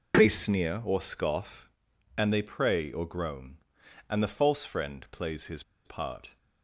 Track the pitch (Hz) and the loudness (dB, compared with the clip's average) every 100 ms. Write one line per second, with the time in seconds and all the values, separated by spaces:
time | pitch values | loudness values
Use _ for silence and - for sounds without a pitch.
0 | _ - 156 - - 98 82 98 107 95 | _ 6 8 8 6 2 0 -2 -2 0
1 | - - 82 78 104 - - _ _ _ | 0 -2 -2 -2 -6 -18 -20 _ _ _
2 | _ - 107 107 104 - 131 90 76 62 | _ -2 0 0 -2 -2 0 0 -2 -6
3 | 85 87 82 69 65 69 _ _ - - | -6 -4 -6 -8 -14 -20 _ _ -20 -20
4 | _ 104 104 - 147 147 - 87 71 69 | _ -2 -2 2 0 0 -4 -4 -6 -8
5 | - - 85 78 - 80 - _ _ - | -18 -8 -8 -6 -10 -12 -14 _ _ -10
6 | 73 60 - _ _ _ | -10 -10 -18 _ _ _